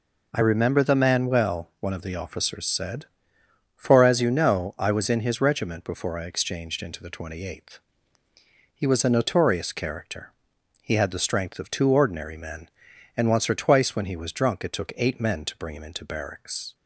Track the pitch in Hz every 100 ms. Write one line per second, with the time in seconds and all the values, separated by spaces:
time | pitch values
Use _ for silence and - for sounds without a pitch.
0 | _ _ _ - 110 110 120 139 139 135
1 | 131 127 127 127 104 87 - _ 98 95
2 | 95 90 82 90 - - - - 92 123
3 | - _ _ _ _ _ _ _ - 131
4 | 127 120 120 135 156 95 90 - 98 104
5 | 104 117 117 117 139 147 92 85 - 87
6 | 90 85 87 - - 87 82 - 85 -
7 | 90 - 82 80 92 - - - _ _
8 | _ _ _ _ _ _ _ _ 139 131
9 | 131 120 - 180 151 87 - - 82 76
10 | - - - _ _ _ _ _ - 110
11 | 98 90 - 107 92 - 87 - 135 135
12 | 135 82 78 80 80 78 78 _ - -
13 | - - 113 113 - 107 - 135 127 -
14 | 95 87 82 - 131 101 87 - - -
15 | 123 120 113 82 76 - 82 78 78 -
16 | 78 78 73 78 - - - _